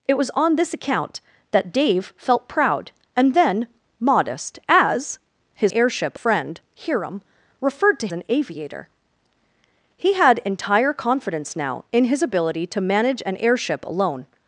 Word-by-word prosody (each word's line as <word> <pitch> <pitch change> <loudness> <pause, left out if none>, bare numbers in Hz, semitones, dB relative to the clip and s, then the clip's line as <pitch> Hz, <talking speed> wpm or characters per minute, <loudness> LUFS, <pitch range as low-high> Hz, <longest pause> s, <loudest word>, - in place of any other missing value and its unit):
It 275 0 +3
was 280 -2 -1
on 315 +3 +3
this 330 +1 0
account 325 - -3 0.3
that 195 -4 +1
Dave 210 -9 +1
felt 245 -1 0
proud - - 0 0.2
and 260 +1 +4
then 245 - +3 0.3
modest, 270 +3 0
as 270 - +3 0.4
his 205 -4 +1
airship 235 +5 0
friend, - - -1 0.3
Hiram, 200 - -4 0.4
referred 280 +10 +2
to 220 - -4
an 170 +1 -7
aviator. 165 - -4 1.1
He 385 +3 +2
had 270 -11 +6
entire 205 +8 +1
confidence 235 - -3
now 135 -5 -5
in 240 +2 +4
his 285 +5 0
ability 165 - -1
to 205 +2 -4
manage 215 +7 +1
an 190 -1 -4
airship 235 +1 0
alone. 165 -7 -3
235 Hz, 140 wpm, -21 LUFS, 190-275 Hz, 1.1 s, had